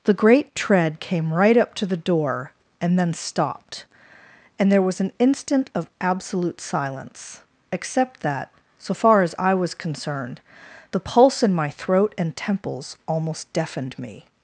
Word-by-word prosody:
The 210 - +6
great 235 +9 +5
tread 165 -6 +2
came 160 -3 -3
right 200 +7 +6
up 235 -3 +3
to 215 - -2
the 190 -1 -2
door 160 -5 -2 0.3
and 175 +1 +1
then 175 -2 +1
stopped, - - -5 0.7
and 200 -1 +3
there 200 -1 +6
was 185 -1 -1
an 195 -1 -1
instant 270 +2 +2
of 170 -3 -4
absolute 180 -1 -2
silence, 135 -1 -7 0.3
except 255 -1 -2
that, 145 -4 -4 0.3
so 195 - -5
far 220 0 +6
as 170 -3 -1
I 190 +1 +2
was 180 -3 -1
concerned, 145 -5 -7 0.5
the 195 - -1
pulse 260 +7 +5
in 215 - +5
my 155 -4 0
throat 190 +7 +1
and 170 -4 -3
temples 195 -8 -5
almost 160 0 -4
deafened 145 -6 -5
me. - - -14
185 Hz, 160 wpm, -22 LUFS, 160-205 Hz, 0.7 s, The